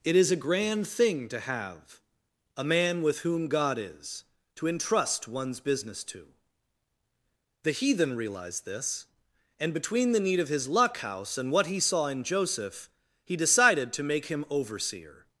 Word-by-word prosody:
It 165 +2 +1
is 185 0 +7
a 170 -7 0
grand 205 +4 0
thing 180 - +1
to 120 - -6
have 105 -10 -8 0.6
a 135 - -4
man 170 +2 +2
with 150 -1 +1
whom 165 -1 -2
God 145 -3 +1
is, 75 -9 -10 0.3
to 160 - -4
entrust 170 - 0
one's 130 +1 -6
business 135 -7 -3
to. - - -13 1.4
The 155 - +2
heathen 165 - +1
realized 95 -6 -6
this, - - -4 0.5
and 160 +2 -2
between 235 +9 0
the 225 - +4
need 190 -2 +1
of 170 -4 -1
his 145 -3 -1
luck 240 - +3
house 100 +1 -6
and 130 0 -4
what 200 +5 +4
he 190 +1 -4
saw 175 -5 +3
in 130 -3 -5
Joseph, 185 - -2 0.3
he 180 -1 -5
decided 165 - +6
to 145 - -3
make 150 0 -1
him 150 -2 -5
overseer. 110 - -5
155 Hz, 165 wpm, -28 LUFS, 125-185 Hz, 1.4 s, is